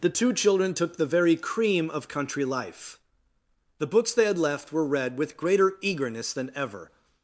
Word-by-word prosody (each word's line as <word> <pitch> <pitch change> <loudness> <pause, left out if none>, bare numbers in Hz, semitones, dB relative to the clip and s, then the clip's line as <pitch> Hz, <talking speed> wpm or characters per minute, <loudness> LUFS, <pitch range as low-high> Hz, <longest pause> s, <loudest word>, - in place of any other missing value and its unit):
The 175 - +3
two 240 +8 +2
children 190 -4 +3
took 170 0 -2
the 160 - +1
very 170 +2 +4
cream 195 -5 0
of 150 - -7
country 145 0 -4
life. 130 -2 -6 0.8
The 150 - -3
books 230 +6 +3
they 235 -2 +5
had 205 -3 +1
left 145 -2 -2
were 160 0 +1
read 130 -3 -2
with 155 +1 -4
greater 190 +3 +3
eagerness 135 -12 -3
than 130 -1 -6
ever. 130 -8 -7
160 Hz, 185 wpm, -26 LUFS, 140-190 Hz, 0.8 s, they